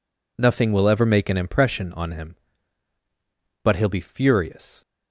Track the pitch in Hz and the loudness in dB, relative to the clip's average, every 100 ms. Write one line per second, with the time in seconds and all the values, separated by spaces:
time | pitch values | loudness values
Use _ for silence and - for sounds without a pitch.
0 | _ _ _ - 123 - 113 101 101 107 | _ _ _ 0 0 2 0 2 2 2
1 | 117 104 101 92 90 - - - 92 85 | 2 2 2 -4 -2 0 -2 -2 -10 -8
2 | 85 82 85 - _ _ _ _ _ _ | -10 -8 -12 -18 _ _ _ _ _ _
3 | _ _ _ _ _ _ 113 92 107 90 | _ _ _ _ _ _ -2 0 -2 -4
4 | - - 135 110 80 - - - _ _ | -10 -2 2 2 -2 -12 -20 -20 _ _
5 | _ | _